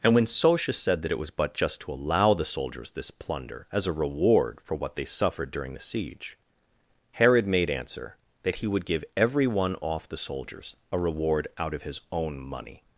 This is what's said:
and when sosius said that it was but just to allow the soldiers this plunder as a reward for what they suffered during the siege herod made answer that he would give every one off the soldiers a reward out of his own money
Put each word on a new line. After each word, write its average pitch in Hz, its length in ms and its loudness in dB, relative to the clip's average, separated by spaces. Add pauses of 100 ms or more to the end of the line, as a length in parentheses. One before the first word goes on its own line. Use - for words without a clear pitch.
and 117 120 8
when 120 100 6
sosius - 520 2
said 90 240 2
that 80 100 -4
it - 80 -2
was 76 100 -6
but 76 240 -2
just - 280 -2
to - 100 -10
allow 80 420 4
the 80 120 0
soldiers 64 460 -6
this - 200 -8
plunder 64 600 -8
as 98 140 0
a 92 60 0
reward 76 720 2
for - 120 -4
what 71 200 -6
they 71 100 -4
suffered 80 460 -2
during 67 220 -6
the 64 60 -12
siege - 580 -8 (760)
herod 120 360 6
made 90 220 2
answer 62 480 -8 (260)
that 92 140 0
he - 120 -4
would 98 180 0
give 78 180 -2 (140)
every 131 300 2
one 95 340 0
off 80 260 -4
the - 100 -10
soldiers - 600 -10 (140)
a 90 80 0
reward 78 480 0 (100)
out 80 160 -4
of 73 100 -6
his 71 160 -8 (120)
own 80 280 -4
money 64 440 -12 (140)